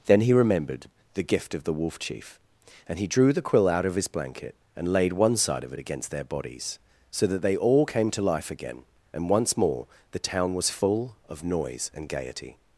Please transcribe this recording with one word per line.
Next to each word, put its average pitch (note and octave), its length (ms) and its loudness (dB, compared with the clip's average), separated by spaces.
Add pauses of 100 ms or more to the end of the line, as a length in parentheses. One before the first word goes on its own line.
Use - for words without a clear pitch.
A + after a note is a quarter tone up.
Then G#2 160 8
he B2 120 4
remembered F2 540 2 (260)
the F#2+ 100 -4
gift - 300 -2
of D#2 120 -8
the E2+ 80 -2
Wolf D#2+ 260 -4
Chief, - 400 -12 (480)
and F2 120 -6
he G2+ 80 -2
drew C3 260 6
the - 80 0
quill G#2 260 4
out F2 180 2
of F#2 100 -2
his F#2 120 0
blanket C2 480 -8 (200)
and F2 120 -4
laid F2+ 260 2
one A2 220 4
side C2+ 280 0
of B1+ 100 -12
it C#2 60 -8
against C2+ 340 -8
their D2 120 -6
bodies, B1+ 560 -8 (320)
so - 160 0
that F#2 140 -2
they G2 160 2
all C3 280 4
came A2 260 0
to G#2+ 100 -4
life E2 300 0
again, B1+ 320 -10 (300)
and E2+ 160 -4
once A2 280 2
more C#2+ 300 0 (240)
the D#2+ 80 -6
town F#2 340 -2
was F2+ 160 -2
full A2 480 -2 (100)
of D#2 160 -12
noise D2+ 520 -4
and D2+ 140 -10
gaiety. B1+ 500 -10 (180)